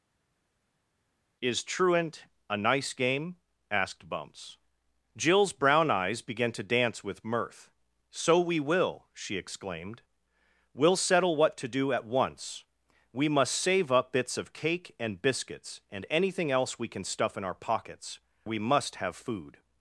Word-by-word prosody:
"Is 120 -5 0
truant 170 -4 +1 0.2
a 105 - -1
nice 130 +6 +2
game?" 140 +8 -1 0.3
asked 95 -3 -2
Bumps. - - -10 0.6
Jill's 175 - +4
brown 145 +3 +5
eyes 105 +3 0
began 120 -1 -2
to 115 - -8
dance 120 -5 +1
with 95 -2 -9
mirth. 115 +1 -5 0.4
"So 170 +1 +4
we 170 -2 0
will," 155 +5 0
she - - -7
exclaimed. 95 +4 -9 0.7
"We'll 165 +9 +5
settle 180 -3 +4
what 155 +1 +4
to 135 - -6
do 135 +3 -1
at - - -1
once. 110 - -2 0.5
We 145 +6 +1
must 135 -4 +3
save 185 -2 +3
up 125 0 +3
bits 125 -1 -1
of - - -7
cake 170 +3 -3
and 105 -6 -5
biscuits, 135 -2 -3
and 100 -2 -10
anything 175 -1 +1
else 130 -1 +1
we 115 -2 -6
can 95 -4 -9
stuff - - -2
in - - -6
our - - -5
pockets, - - -6 0.2
we 110 +1 -4
must 120 +4 +1
have - - -4
food." 70 - -10
130 Hz, 150 wpm, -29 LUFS, 110-165 Hz, 0.7 s, brown